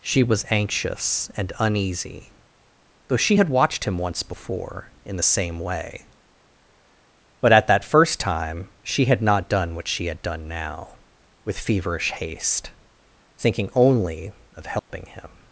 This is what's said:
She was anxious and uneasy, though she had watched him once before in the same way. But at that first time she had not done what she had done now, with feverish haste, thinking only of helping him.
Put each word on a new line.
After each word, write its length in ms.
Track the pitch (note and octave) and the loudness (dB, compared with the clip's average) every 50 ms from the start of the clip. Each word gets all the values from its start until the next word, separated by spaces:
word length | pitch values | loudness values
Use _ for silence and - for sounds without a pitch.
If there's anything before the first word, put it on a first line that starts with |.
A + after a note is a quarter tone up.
She 220 | - - - C3+ B2 | -6 2 2 2 4
was 220 | A#2+ A2+ G2 - - | 4 2 0 0 0
anxious 800 | A2+ G#2 G#2 G2+ - - - - - - - - - - - - - | 0 0 0 -2 -4 -4 -4 -4 -4 -4 -4 -2 -2 -4 -6 -6 -6
and 160 | - G2 F2+ - - | -6 -6 -6 -2 -2
uneasy, 720 | A2+ G#2+ G#2+ G#2 G2 F#2+ F2+ - - - - - - - _ _ _ _ _ _ _ _ _ _ _ _ _ _ _ | 0 0 0 0 -2 -2 -4 -6 -8 -10 -12 -14 -16 -20 _ _ _ _ _ _ _ _ _ _ _ _ _ _ _
though 100 | - C3+ | -2 -2
she 200 | B2 - - G#3+ | 0 4 4 4
had 140 | G3 G3 D#3+ | 4 4 4
watched 340 | C3 B2+ C#3+ D#3+ - - - | 4 2 2 2 0 -4 -4
him 140 | G#2+ F#2 | -2 -2
once 260 | F2 F2 F2+ F2 - - | -2 -2 -4 -4 -6 -8
before 680 | - - - - - F#2+ F2+ F#2 - - F#2 - - - - _ | -8 -10 -12 -8 -8 -6 -6 -6 -8 -10 -12 -14 -16 -20 -18 _
in 120 | G#2+ G2+ | -8 -6
the 60 | F2+ | -2
same 380 | E2+ - - G#2+ F2+ E2+ E2 E2+ | 0 0 0 0 -2 -2 -4 -6
way. 460 | E2+ F2+ F2+ E2 - - - - - - _ _ _ _ _ _ _ _ _ _ _ _ _ _ _ _ _ _ _ _ _ _ _ _ _ _ | -4 -4 -4 -4 -6 -8 -12 -16 -18 -20 _ _ _ _ _ _ _ _ _ _ _ _ _ _ _ _ _ _ _ _ _ _ _ _ _ _
But 120 | - A#2 | 6 8
at 160 | A2 A2 G#2+ | 8 8 8
that 160 | - G2+ G#2 - | 6 2 2 4
first 360 | - - D3+ E3+ - - - | 4 6 6 6 6 2 -4
time 480 | - G2 E2+ E2 E2 D#2 D#2+ E2+ G2 - - _ | -2 -2 -2 -2 -4 -6 -6 -8 -10 -12 -16 _
she 240 | _ - - - C3 | _ -6 0 0 4
had 160 | A2+ B2+ G2+ | 4 4 4
not 260 | A2 G#2+ G#2 G2 F#2 | 4 2 2 2 2
done 260 | - G#2+ G2 F2 E2+ E2+ | 0 0 0 0 -2 -6
what 140 | E2 - | -8 -6
she 180 | - - - F2 | -6 -6 -4 -4
had 160 | E2+ D#2 D#2 | -6 -6 -6
done 260 | - F2 E2 D#2+ D#2 | -8 -8 -8 -8 -8
now, 460 | D#2+ D#2+ E2 D#2+ D#2 D2+ D#2+ E2 - - - _ _ _ _ _ _ _ _ _ | -8 -8 -6 -6 -8 -8 -10 -12 -16 -18 -20 _ _ _ _ _ _ _ _ _
with 140 | A2 G2 | -6 -6
feverish 540 | - - - A2 F#2+ E2+ F2+ E2+ D#2+ - - | -4 0 0 0 0 0 -2 -4 -2 -4 -4
haste, 580 | - - F#2 E2 D#2 - - - - - - - - - _ _ _ _ _ _ _ _ _ _ _ | -4 -6 -8 -8 -8 -6 -4 -4 -4 -4 -6 -10 -18 -20 _ _ _ _ _ _ _ _ _ _ _
thinking 340 | - - A#2 - - G2+ - - | 0 0 0 2 2 -4 0 4
only 600 | B2+ B2 C3+ C3 A#2 F#2 F2 E2 D#2+ E2+ G#2 - - - _ _ | 6 6 6 6 4 2 -2 -4 -6 -10 -12 -14 -16 -20 _ _
of 100 | - - | -16 -12
helping 400 | - - - _ _ - - - | -8 -8 -8 _ _ -14 -14 -14
him. 240 | - - - - - - - - _ | -14 -16 -18 -18 -18 -20 -20 -20 _